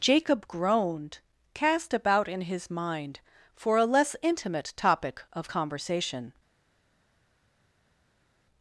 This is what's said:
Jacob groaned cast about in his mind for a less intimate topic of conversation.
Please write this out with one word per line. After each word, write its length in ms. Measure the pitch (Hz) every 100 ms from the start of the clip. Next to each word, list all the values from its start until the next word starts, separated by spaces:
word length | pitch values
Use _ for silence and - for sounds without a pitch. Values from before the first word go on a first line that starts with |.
Jacob 480 | - 294 311 254 -
groaned 720 | 170 185 220 185 160 147 - _ _ _
cast 400 | - 302 330 -
about 360 | 226 202 202 208
in 120 | 185
his 300 | 175 180 -
mind 480 | 170 170 160 143 139 _ _ _
for 220 | _ 226
a 100 | 220
less 300 | 226 269 294 -
intimate 500 | 330 339 202 160 - -
topic 440 | 196 165 135 - -
of 160 | 170 151
conversation. 880 | 180 151 143 - 175 - 131 120 _ _ _ _ _ _ _ _ _ _ _ _ _ _ _ _ _ _ _ _ _ _ _